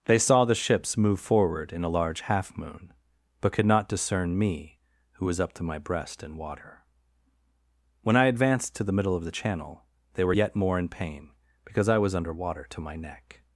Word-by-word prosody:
They 115 - +6
saw 125 +3 +6
the 115 -1 +3
ships 110 - +1
move 105 -3 +3
forward 80 -9 +1
in 85 +1 -6
a 85 - -2
large 85 -1 -1
half - - -3
moon, - - -13 0.5
but - - 0
could 110 - +2
not 110 -1 +4
discern 95 -3 -2
me, 85 -7 -3 0.3
who 95 - -7
was 90 0 -2
up 90 - -2
to - - -10
my 80 -2 -5
breast 75 - -7
in 80 0 -13
water. 75 -2 -13 1.2
When 110 - +3
I 130 +1 +8
advanced 130 0 +2
to - - -3
the 100 - -3
middle 95 -1 +1
of 85 -1 -5
the 80 - -7
channel, - - -6 0.3
they 95 - 0
were 90 0 +3
yet 105 +2 +2
more 95 -3 +1
in 90 -1 -3
pain, 75 -4 -10 0.3
because 105 +1 -1
I 110 - +5
was 100 -3 +1
under 85 -2 -3
water 85 0 -7
to - - -11
my 75 -1 -10
neck. 75 -5 -15
90 Hz, 210 wpm, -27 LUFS, 80-105 Hz, 1.2 s, I